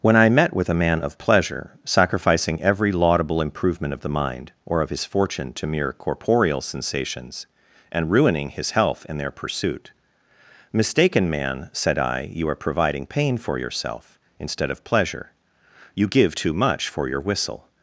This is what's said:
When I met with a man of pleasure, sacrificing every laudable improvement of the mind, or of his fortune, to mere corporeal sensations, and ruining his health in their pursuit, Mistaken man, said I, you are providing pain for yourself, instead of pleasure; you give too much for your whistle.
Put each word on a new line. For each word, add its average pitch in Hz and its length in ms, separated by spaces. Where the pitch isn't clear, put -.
When 113 140
I 113 140
met 139 260
with 92 120
a 85 140
man 82 200
of 73 180
pleasure, 87 540
sacrificing 90 760
every 101 280
laudable 85 480
improvement 78 540
of 67 80
the 71 80
mind, 67 420
or 82 160
of 73 80
his - 160
fortune, 92 480
to - 140
mere 76 260
corporeal 78 720
sensations, 65 840
and 82 180
ruining 92 380
his - 220
health 98 400
in 78 80
their 71 120
pursuit, - 600
Mistaken 110 560
man, 69 440
said 76 260
I, 64 340
you 80 160
are 73 80
providing 73 480
pain 143 320
for 69 220
yourself, 60 580
instead 73 320
of - 140
pleasure; 92 480
you 101 140
give 98 260
too - 200
much 92 340
for 69 220
your 67 120
whistle. 92 460